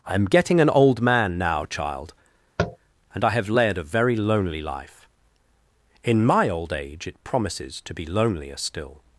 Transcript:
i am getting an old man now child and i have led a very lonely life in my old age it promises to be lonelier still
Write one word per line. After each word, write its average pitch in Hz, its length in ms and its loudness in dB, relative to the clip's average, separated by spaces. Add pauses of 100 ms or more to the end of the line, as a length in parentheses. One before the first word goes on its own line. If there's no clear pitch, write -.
i 87 100 -4
am 101 100 4
getting 175 340 4
an 151 100 6
old 135 320 6
man 117 360 2
now 82 280 -2
child 73 480 -8 (1000)
and 98 100 -2
i 113 60 4
have 104 200 -2
led 110 280 2
a 87 40 -6
very 113 340 0
lonely 104 460 0
life 69 460 -12 (960)
in 113 220 2
my 180 220 2
old 85 240 -4
age 73 340 -10
it - 180 -14
promises - 580 -4
to - 120 -14
be 82 120 -10
lonelier 82 500 -2
still 71 460 -10 (160)